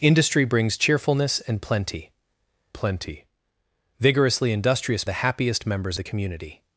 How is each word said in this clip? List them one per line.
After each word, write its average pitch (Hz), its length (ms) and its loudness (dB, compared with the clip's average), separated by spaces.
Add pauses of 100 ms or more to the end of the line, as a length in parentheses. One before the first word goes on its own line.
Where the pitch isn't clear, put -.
Industry 151 440 4
brings 113 320 2
cheerfulness 143 640 0
and 110 200 -4
plenty 98 480 -4 (640)
plenty. 92 520 -6 (760)
Vigorously 131 540 2
industrious 113 520 0
the - 180 -4
happiest 123 420 -2
members 95 320 -2
the 92 80 -6
community. 90 640 -8 (140)